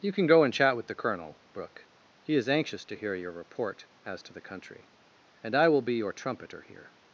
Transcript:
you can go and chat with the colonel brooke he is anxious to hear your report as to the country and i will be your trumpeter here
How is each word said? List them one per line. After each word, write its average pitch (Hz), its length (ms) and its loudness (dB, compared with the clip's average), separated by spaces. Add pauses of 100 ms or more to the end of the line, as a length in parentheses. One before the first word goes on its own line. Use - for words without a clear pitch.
you 202 100 -2
can 190 140 2
go 160 160 10
and 135 100 6
chat 135 240 4
with 117 120 -6
the 107 80 -8
colonel 87 420 -4 (160)
brooke - 340 -12 (360)
he 151 100 -2
is 127 160 2
anxious 143 360 -2
to 104 100 -10
hear 101 180 -6
your 90 180 -6
report 95 540 -8 (200)
as 98 180 -10
to - 80 -20
the 92 80 -16
country - 480 -16 (560)
and 113 100 -4
i 151 140 6
will 147 140 4
be 120 140 -2
your 104 180 -2
trumpeter 90 480 -10
here - 320 -20 (200)